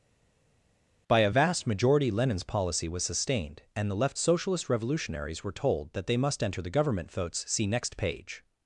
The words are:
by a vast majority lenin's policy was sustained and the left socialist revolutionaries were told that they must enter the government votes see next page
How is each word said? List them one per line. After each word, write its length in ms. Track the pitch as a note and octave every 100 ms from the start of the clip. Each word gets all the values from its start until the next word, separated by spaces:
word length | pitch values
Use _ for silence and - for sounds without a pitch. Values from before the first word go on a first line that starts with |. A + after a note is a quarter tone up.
| _ _ _ _ _ _ _ _ _ _ _
by 120 | A#2
a 100 | G#2
vast 380 | A#2 E3 F3 -
majority 440 | G2+ B2 D3 C3+
lenin's 340 | G2+ C3 F#2
policy 440 | - G#2+ F2+ - E2
was 160 | F2
sustained 560 | - E2+ - B2+ D2 C#2+ _ -
and 140 | G#2
the 40 |
left 240 | G2 C3+ -
socialist 540 | - E3+ - F3+ -
revolutionaries 720 | A#2+ A#2 D#3+ - D2+ D2 D#2+
were 80 | G2+
told 420 | - C#3 E2 D2
that 120 | G2+ F2+
they 100 | A#2+
must 280 | C#3+ -
enter 180 | G#2 F#2+
the 80 | F2
government 400 | C3+ D3+ G2 D#2
votes 340 | - E2+ - -
see 160 | - G2+
next 300 | F#2 - -
page 480 | F#2+ - - - _ _